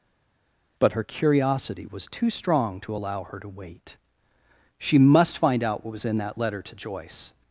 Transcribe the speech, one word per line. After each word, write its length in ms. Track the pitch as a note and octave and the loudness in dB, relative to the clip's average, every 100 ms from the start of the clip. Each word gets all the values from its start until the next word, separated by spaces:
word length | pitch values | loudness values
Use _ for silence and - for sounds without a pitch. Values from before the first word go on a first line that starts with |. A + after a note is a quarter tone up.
| _ _ _ _ _ _ _ _ | _ _ _ _ _ _ _ _
But 120 | A2+ | 2
her 120 | A2 | 2
curiosity 840 | - - D3+ C#3+ C3+ C3+ - F#2 F2 | -8 0 2 4 2 -2 -4 -8 -10
was 180 | G2 - | -10 -10
too 220 | - A#3 | -2 -2
strong 520 | - - D#3 A2+ F#2+ | -2 0 0 0 -6
to 140 | - | -8
allow 300 | G#2 G2+ G2+ | -6 -6 -8
her 160 | F2 G2+ | -10 -14
to 80 | G2+ | -14
wait. 480 | G2 F#2 E2+ - - _ _ _ _ _ _ _ _ | -14 -16 -16 -20 -20 _ _ _ _ _ _ _ _
She 200 | - D3 | 2 6
must 400 | C3+ D#3 E3+ - | 8 8 6 2
find 240 | D3+ B2 | 0 2
out 220 | A#2 G#2+ | -2 -4
what 80 | A2+ | -8
was 140 | G#2+ A#2 | -6 -2
in 120 | A2 | -2
that 220 | G#2 - | -4 -4
letter 240 | A2+ G2+ | -4 -4
to 140 | - F#2+ | -12 -14
Joyce. 580 | A2+ F#2+ D#2+ - - _ _ | -10 -10 -10 -12 -12 _ _